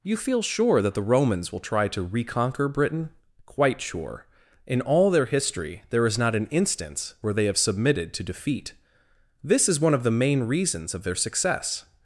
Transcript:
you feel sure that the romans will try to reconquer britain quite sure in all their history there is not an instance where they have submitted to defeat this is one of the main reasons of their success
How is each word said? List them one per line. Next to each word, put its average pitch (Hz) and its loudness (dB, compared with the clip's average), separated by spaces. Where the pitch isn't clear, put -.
you 208 0
feel 254 0
sure 208 2
that 98 0
the 104 0
romans 107 2
will 95 -6
try 104 0
to 101 -4
reconquer 120 -2
britain 147 -2
quite 139 0
sure 71 -10
in 127 0
all 180 4
their 147 4
history 90 -2
there 117 4
is 107 0
not 117 2
an 107 0
instance 143 -2
where 104 -2
they 107 4
have 101 2
submitted 107 0
to - -8
defeat 98 -6
this 214 2
is 160 0
one 156 4
of 131 0
the 120 2
main 131 2
reasons 117 -2
of 90 -8
their 92 -2
success - -4